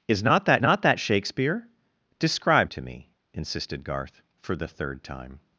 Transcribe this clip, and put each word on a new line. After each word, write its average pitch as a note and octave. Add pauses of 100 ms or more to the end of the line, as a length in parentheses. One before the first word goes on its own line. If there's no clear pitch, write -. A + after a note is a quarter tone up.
Is G#2
not D3+
that A#2+
not D#3
that C#3
Shakespeare?" C3 (500)
"Describe D3+
to -
me," B1+ (240)
insisted D#2
Garth, C2+ (160)
for -
the D#2
third C#2
time. C2+ (200)